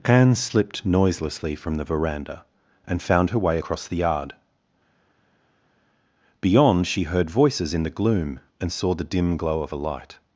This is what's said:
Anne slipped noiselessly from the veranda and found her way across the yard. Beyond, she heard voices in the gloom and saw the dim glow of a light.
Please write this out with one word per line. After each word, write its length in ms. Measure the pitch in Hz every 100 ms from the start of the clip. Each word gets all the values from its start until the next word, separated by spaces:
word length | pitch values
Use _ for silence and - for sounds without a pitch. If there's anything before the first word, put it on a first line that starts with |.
Anne 280 | - 123 127
slipped 500 | 117 - 110 101 -
noiselessly 680 | 95 92 95 85 78 - 80
from 220 | 76 82
the 80 | 78
veranda 600 | 76 80 80 73 71 - _ _ _ _ -
and 160 | -
found 260 | - 90 87
her 80 | 117
way 220 | 90 82
across 320 | - 80 -
the 80 | 85
yard. 360 | 85 76 69 - _ _ _ _ _ _ _ _ _ _ _ _ _ _ _ _ _ _ _ _
Beyond, 440 | 95 110 143 90
she 180 | 90 -
heard 280 | 80 90 82
voices 420 | 95 143 - 80
in 100 | 82
the 60 | 80
gloom 520 | - 107 104 76 65 _ _
and 140 | 90
saw 200 | - 92
the 120 | 85
dim 320 | 76 92 87 82
glow 260 | 82 80
of 80 | 73
a 60 | 73
light. 400 | 76 67 - - _